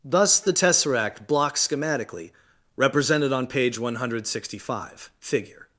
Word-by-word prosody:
Thus 200 +8 +5
the 200 -3 0
tesseract 130 - +2
blocks 145 0 +2
schematically 145 - -5 0.4
represented 140 +1 +2
on 130 -1 -2
page 125 -2 -1
one 120 0 -5
hundred 115 -3 -5
sixty - - -7
five, - - -9
figure. - - -6
135 Hz, 135 wpm, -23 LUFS, 120-155 Hz, 0.4 s, Thus